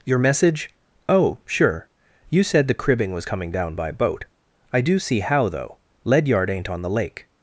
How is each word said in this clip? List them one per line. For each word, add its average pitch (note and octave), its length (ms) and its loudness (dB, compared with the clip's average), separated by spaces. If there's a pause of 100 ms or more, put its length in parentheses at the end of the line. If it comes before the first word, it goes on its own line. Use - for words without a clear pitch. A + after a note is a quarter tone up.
"Your B2+ 140 2
message? D3 500 2 (400)
Oh, F3+ 360 2
sure. F#2 420 0 (420)
You F#3 140 2
said D3 240 2
the C#3+ 60 0
cribbing A#2 380 0
was F2 140 -6
coming F2+ 280 -6
down E2+ 240 -4
by D#2+ 160 -6
boat. - 340 -4 (480)
I B2+ 80 2
do F3+ 180 2
see A#2 220 -2
how, A#2+ 280 0
though. C#2 300 -8 (260)
Ledyard A#2 460 2
ain't F#2+ 180 -6
on F2 120 -6
the F2+ 80 -6
lake." G2 400 -6 (140)